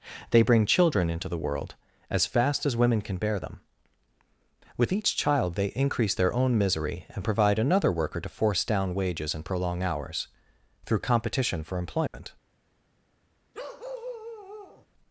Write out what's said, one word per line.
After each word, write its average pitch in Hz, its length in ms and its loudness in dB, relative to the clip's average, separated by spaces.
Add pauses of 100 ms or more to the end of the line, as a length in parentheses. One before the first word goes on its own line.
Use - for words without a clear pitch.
(300)
They 117 100 8
bring 113 240 6
children 117 440 4
into 82 200 -4
the 85 80 -2
world 73 380 -4 (340)
as - 160 2
fast 135 400 0
as 127 100 0
women 117 260 4
can 98 160 -4
bear 104 220 -2
them. - 220 -10 (1160)
With 123 140 2
each 214 240 -2
child 110 400 0
they 101 120 0
increase 123 480 0
their 92 180 2
own 127 240 2
misery 82 520 0
and 95 140 -6
provide 104 360 2
another 147 320 2
worker 82 280 -2
to 87 100 -8
force - 360 0
down 95 300 0
wages 85 400 -2
and 78 100 -8
prolong 90 380 -2
hours, 80 440 -4 (580)
through 110 140 0
competition 117 640 0
for 90 140 -6
employment. - 540 -4 (2750)